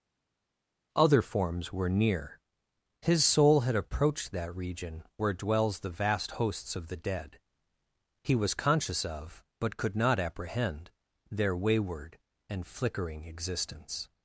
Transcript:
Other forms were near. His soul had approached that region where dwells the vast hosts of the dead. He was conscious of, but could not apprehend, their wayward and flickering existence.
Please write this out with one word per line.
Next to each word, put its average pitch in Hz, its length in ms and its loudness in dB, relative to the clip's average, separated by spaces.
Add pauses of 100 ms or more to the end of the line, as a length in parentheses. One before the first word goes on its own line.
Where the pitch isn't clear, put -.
(960)
Other 147 260 8
forms 87 500 -2
were 92 180 0
near. 95 500 2 (600)
His 165 220 2
soul 147 380 6
had 120 140 0
approached - 560 0
that 85 240 -4
region 87 480 -6 (140)
where 104 160 0
dwells 107 460 0
the 95 100 -6
vast 101 420 -2
hosts - 440 -4
of 85 120 -6
the 90 100 -8
dead. 82 420 -6 (840)
He 135 120 2
was 104 180 2
conscious - 520 0
of, 80 380 -10 (160)
but 113 180 -2
could 104 180 -2
not 113 240 2
apprehend, 90 720 -4 (400)
their 101 240 2
wayward 90 600 0 (320)
and 95 180 -6
flickering 82 560 -4
existence. 82 840 -8 (160)